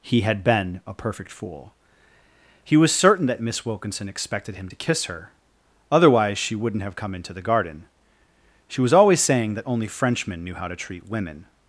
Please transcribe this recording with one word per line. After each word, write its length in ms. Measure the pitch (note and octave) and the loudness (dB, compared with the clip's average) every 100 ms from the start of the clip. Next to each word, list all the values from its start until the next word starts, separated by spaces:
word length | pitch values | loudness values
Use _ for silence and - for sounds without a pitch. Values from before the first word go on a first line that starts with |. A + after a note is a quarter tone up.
He 200 | - B2 | 2 0
had 220 | G#2+ G#2+ | 2 0
been 380 | F#2 A2 F#2 F2+ - | 2 2 0 -8 -12
a 60 | |
perfect 380 | F#2+ A2+ - F#2+ | -8 -8 -8 -14
fool. 420 | - G2 D2+ C2+ _ _ _ _ _ _ _ _ _ | -12 -12 -12 -18 _ _ _ _ _ _ _ _ _
He 120 | - | 2
was 160 | D3+ D#3+ | 6 6
certain 360 | - F#3 G3 C3+ | 6 4 4 0
that 140 | A2+ | -2
Miss 240 | A2+ - | -4 -6
Wilkinson 440 | A#2+ G#2+ G#2 - G2+ | -8 -8 -8 -8 -10
expected 460 | - - G#2 - | -10 -8 -8 -8
him 120 | F#2+ F#2 | -12 -14
to 80 | |
kiss 300 | - - D#3+ | -8 -4 -2
her, 260 | - E2+ F2 _ _ _ _ _ _ | -4 -10 -16 _ _ _ _ _ _
otherwise 460 | D#3 E3+ A#2 G#2 G2+ | 6 6 6 2 -2
she 180 | - | -6
wouldn't 280 | A2 A2+ G#2 | -4 -4 -4
have 120 | G2 | -6
come 180 | F2 G#2 | -8 -8
into 200 | F#2 - | -8 -10
the 80 | F2+ | -10
garden. 420 | F#2 A2+ E2+ D#2 - _ _ _ _ _ _ _ _ | 0 0 0 -10 -20 _ _ _ _ _ _ _ _
She 140 | - | -2
was 120 | B2 | 4
always 260 | E3 G#3 F3+ | 6 8 6
saying 360 | - B2+ A2 | 2 2 0
that 80 | G#2 | -4
only 220 | C3 A#2+ G#2+ | -4 -4 -4
Frenchmen 560 | - B2+ A#2+ - E2+ | -2 0 0 -4 -8
knew 120 | F2 | -8
how 120 | E2+ F2 | -8 -10
to 80 | |
treat 340 | F2 - F2+ F#2 | -10 -12 -14 -8
women. 360 | A2 F2 D2+ F2+ _ | -6 -6 -10 -20 _